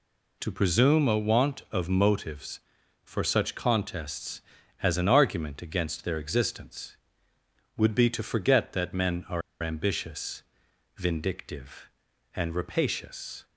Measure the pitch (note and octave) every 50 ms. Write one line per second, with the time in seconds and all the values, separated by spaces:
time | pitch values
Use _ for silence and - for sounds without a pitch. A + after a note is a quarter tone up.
0 | _ _ _ _ _ _ _ _ - G#2+ F#2 - G#2 F2+ E2+ G#2 B2 C#3 D3+ D#3+
1 | D3+ B2 G#2+ A2 G#2 G#2+ A2 A#2+ C3+ D3 C#3 - - _ - G2 F2 E2+ F#2+ F#2
2 | G2+ G#2+ G#2+ G2 - D#2+ D2 C#2+ - - - - _ _ _ _ _ _ _ _
3 | _ - - G#2 F#2 - - A2 G2 - - - - B2 A#2 G#2+ F#2 - - E2
4 | D2+ D2+ - - - - - - _ _ - - _ _ _ _ - F#2 E2 F2+
5 | F2 G2 A#2 C#3+ C#3+ - - E2+ D#2 D2+ D2 - - D#2+ - F2+ E2+ D#2+ - -
6 | - F2+ D#2+ D#2+ D2+ D2+ E2+ A#2+ A2 - - - D#2 - - - - - - _
7 | _ _ _ _ _ _ _ _ _ _ _ _ _ _ _ - G#2+ A2 G#2+ A#2
8 | A#2+ A#2+ - - G#2 - - A2 F2+ C3 C3+ A#2 - - - F#2 F2 E2+ F2+ F#2
9 | F#2 F#2 F2 F2 - - F2 E2+ - _ _ _ E2+ D#2+ E2 D#2 F#2 G2+ F#2 -
10 | - D#2+ D#2 - - - - - _ _ _ _ _ _ _ _ _ _ _ -
11 | F2+ F2 E2+ D#2+ D#2 F#2+ F2 - _ - - C#2+ C2 C2+ - - - _ _ _
12 | _ _ _ _ _ _ _ G2+ E2+ E2 E2 F2 E2+ - - E3+ D#3 A2 - -
13 | - - - - - - - - - _ _